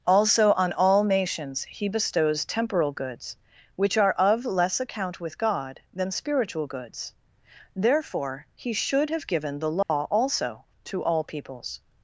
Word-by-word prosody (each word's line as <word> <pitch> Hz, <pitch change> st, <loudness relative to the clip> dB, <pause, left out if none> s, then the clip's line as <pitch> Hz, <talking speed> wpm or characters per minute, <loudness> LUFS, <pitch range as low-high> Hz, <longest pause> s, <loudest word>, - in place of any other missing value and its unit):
Also 210 Hz, +3 st, +7 dB
on 180 Hz, -1 st, +1 dB
all 190 Hz, +2 st, +5 dB
nations 180 Hz, -9 st, 0 dB
He 205 Hz, -, -5 dB
bestows 155 Hz, -8 st, +1 dB
temporal 200 Hz, -10 st, 0 dB
goods, 130 Hz, -3 st, -8 dB, 0.4 s
which 200 Hz, +3 st, +2 dB
are 195 Hz, -2 st, +5 dB
of 215 Hz, +6 st, +3 dB
less 180 Hz, -5 st, +1 dB
account 195 Hz, -8 st, -5 dB
with 165 Hz, -2 st, -8 dB
God 165 Hz, -13 st, -2 dB
than 185 Hz, +1 st, -2 dB
spiritual 205 Hz, -, -1 dB
goods. 130 Hz, -4 st, -8 dB, 0.6 s
Therefore 190 Hz, -, 0 dB
He 245 Hz, -, -5 dB
should 275 Hz, +7 st, +1 dB
have 320 Hz, 0 st, -3 dB
given 150 Hz, -4 st, -2 dB
the 155 Hz, +1 st, -2 dB
Law 155 Hz, -5 st, 0 dB
also 250 Hz, +6 st, 0 dB, 0.2 s
to 190 Hz, -, -5 dB
all 160 Hz, -2 st, +2 dB
peoples. 130 Hz, -, -9 dB
185 Hz, 145 wpm, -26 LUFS, 155-215 Hz, 0.6 s, Also